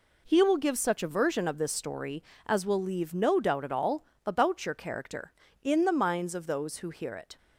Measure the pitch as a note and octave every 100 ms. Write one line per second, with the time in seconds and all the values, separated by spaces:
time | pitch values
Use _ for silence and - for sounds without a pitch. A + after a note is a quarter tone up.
0 | _ _ - E4 G4 F4 C#4+ B3 - G#3+
1 | E3 D#3+ D#4 C4+ F3 D3 D3+ - D3 C#3
2 | C3+ D3 - - - G#3 F#3 G3 F#3 F3+
3 | D#3+ F3+ A#3+ F#4+ F#3 C#3 C3+ C3 D#3 D4+
4 | _ _ - G3 D4+ F#4 F3+ D3 E3+ -
5 | - - - _ _ _ C4+ D#4 F#4 D#4+
6 | F#3 F3 F3 F3 E3 C#3+ D3+ - F3 -
7 | C#3+ F#2+ - - _